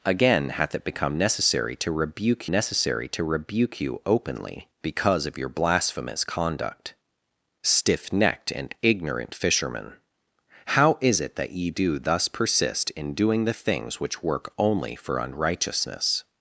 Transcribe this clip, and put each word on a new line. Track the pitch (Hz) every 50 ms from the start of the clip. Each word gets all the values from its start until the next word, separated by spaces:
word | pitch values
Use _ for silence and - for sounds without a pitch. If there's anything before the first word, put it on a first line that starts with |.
| _
"Again | 98 95 92 127 127 113 78 71 65
hath | - - 78 - -
it | 73 -
become | - - - - 71 73
necessary | 80 92 110 - - - - - 65 57 58 -
to | - - 85
rebuke | 80 78 80 78 - - 104 113 120 - - -
necessary | 87 101 110 - - - - - 62 58 60 -
to | - - 85
rebuke | 78 78 78 78 - 98 113 120 117 - -
you | 73 67 60 - _
openly | 95 107 120 - - 64 53 50 50 - - - _ _ _
because | - 80 - - - 104 95 80 71
of | 76 67 67
your | 65 65
blasphemous | 64 - 82 82 87 87 - - - - 62 62 52 - -
conduct. | - - 87 85 82 78 67 60 53 - _ _ - - _ _ _ _ _ _ _ _ _ _ _ _ _
Stiff | - - - - - 110 87 78 - -
necked | 92 98 107 87 - - _ -
and | - 69 69 - - _
ignorant | - 113 113 95 82 76 62 60 58 - -
fishermen, | - - 87 - - - 67 60 55 50 52 - _ _ _ _ _ _ _ _ _ _ _ _ - _
how | - - 139 143 160 151 -
is | 131 127 107 87
it | 73 - _
that | - 67 -
ye | 80 90 87 87
do | 80 - 95 90 76 67
thus | 67 78 82 87 - -
persist | - - 113 - - - - 60 - - - -
in | - 80 73 73 71
doing | - 104 110 110 113 113
the | 113
things | 113 - - - 92 62 57 58 - -
which | 71 69 - -
work | - 82 73 67 - - _ -
only | 104 107 107 92 64 57 60
for | - - - 67 64
unrighteousness? | 60 65 67 73 78 82 90 - - - - - - - - - - - - - - _ _ _